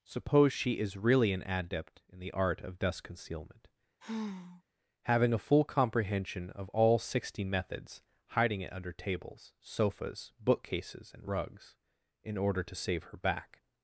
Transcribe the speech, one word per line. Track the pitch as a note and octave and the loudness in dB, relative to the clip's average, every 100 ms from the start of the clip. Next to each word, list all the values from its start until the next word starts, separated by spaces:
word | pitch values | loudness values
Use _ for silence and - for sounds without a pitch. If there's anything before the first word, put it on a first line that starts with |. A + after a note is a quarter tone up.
Suppose | _ - - C#3+ C#3+ | _ -8 4 6 6
she | - B2 G#2+ | 4 -2 0
is | G#2 F#2+ | -4 0
really | A2 C3 A2 | 4 6 4
an | F#2+ | 2
adept | - F#2 F2 E2 - - _ | -2 -4 -2 -6 -6 -18 _
in | F#2 | -12
the | F#2 | -8
art | - F#2 E2 | 0 0 0
of | - F#2 | -6 -2
dust | F#2+ - | -2 -2
concealment, | - F2+ - D#2+ - - - _ _ _ - A3+ G#3+ F#3+ F3+ F3+ _ _ _ _ | -12 -14 -8 -8 -8 -18 -20 _ _ _ -8 -6 -6 -8 -14 -20 _ _ _ _
having | - A#2+ A#2+ | 0 2 4
a | A2+ | 2
full | - D3 | 4 4
comprehension | D3 - B2 A#2 G2 G2 F#2+ F#2+ F2+ | 6 2 2 2 0 -2 -2 -8 -8
of | - G2 | -10 -6
all | G#2+ A2+ A#2 | 4 6 6
sixty | - B2+ - - | 2 -4 -4 -6
methods | F#2+ F#2+ - - - - _ _ _ | -2 -2 -2 -10 -10 -20 _ _ _
hiding | - A#2 G2+ | 0 0 -2
it | F2+ | -6
under | F#2 F2+ | -8 -10
tables, | - - F2 - - - _ | -6 -4 -4 -6 -18 -20 _
sofas, | - - G#2 - - - - _ | -12 0 0 0 -8 -8 -16 _
bookcases, | A2 B2 - F2+ - - - | 2 2 0 -6 -6 -16 -18
and | - - | -14 -4
rugs, | F#2+ - - - _ _ _ _ _ | -4 -4 -10 -20 _ _ _ _ _
in | A2 G#2 | -6 0
order | G2+ F#2 | 0 0
to | F2 F2+ | -4 -6
save | - F2 - | -4 -4 -4
her | F#2 | -4
back? | F#2+ F2 - - _ _ | -2 -2 -8 -20 _ _